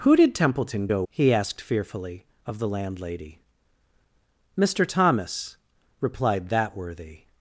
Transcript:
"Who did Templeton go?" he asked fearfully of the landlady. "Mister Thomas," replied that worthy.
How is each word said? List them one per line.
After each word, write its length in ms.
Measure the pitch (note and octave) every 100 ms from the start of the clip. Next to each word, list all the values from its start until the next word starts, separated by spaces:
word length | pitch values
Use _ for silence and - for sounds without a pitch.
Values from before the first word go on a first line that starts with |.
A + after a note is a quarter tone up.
"Who 140 | C4+
did 180 | D#4 D#4
Templeton 540 | - D3+ C3+ A#2+ A2
go?" 180 | G2+ G2+ F#2
he 240 | - C#3
asked 280 | A2+ G2+ -
fearfully 640 | - A2+ G2 G#2 F2+ F2+ _ _ -
of 140 | G#2+
the 80 | A2
landlady. 720 | G2+ G2 F#2 F2+ E2+ D#2 D#2 _ _ _ _ _ _ _ _ _ _ _ -
"Mister 300 | G3 - F3+
Thomas," 680 | F#3+ F3+ A#2 F2 - - - _ _ _ _
replied 500 | C3+ - B2 G2 F2+
that 260 | A2+ G#2+ G2+
worthy. 460 | F2 E2 D#2 D#2+ _ _